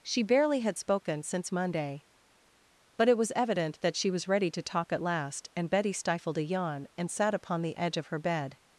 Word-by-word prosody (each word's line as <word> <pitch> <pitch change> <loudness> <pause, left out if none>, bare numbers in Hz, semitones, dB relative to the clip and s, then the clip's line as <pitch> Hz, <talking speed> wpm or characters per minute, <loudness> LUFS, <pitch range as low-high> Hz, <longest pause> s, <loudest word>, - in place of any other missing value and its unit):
She 245 - +1
barely 275 +4 +5
had 205 -6 -1
spoken 180 -6 -1
since 180 +4 -4
Monday; 160 -6 -2 0.9
but 230 +1 +6
it 245 - +7
was 230 +3 +1
evident 185 -10 0
that 170 -3 +1
she 195 - +2
was 180 0 -3
ready 195 -2 +3
to 170 +1 -5
talk 170 0 -2
at - - -1
last, 165 -5 -3
and 175 -1 -2
Betty 200 +3 +2
stifled 170 -3 -2
a 155 - +1
yawn 155 -5 -3
and 175 0 -3
sat 210 0 +2
upon 180 -3 -2
the 165 -2 -3
edge 170 -1 -1
of 155 - -4
her 160 - -4
bed. 150 -4 -3
175 Hz, 210 wpm, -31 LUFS, 165-200 Hz, 0.9 s, it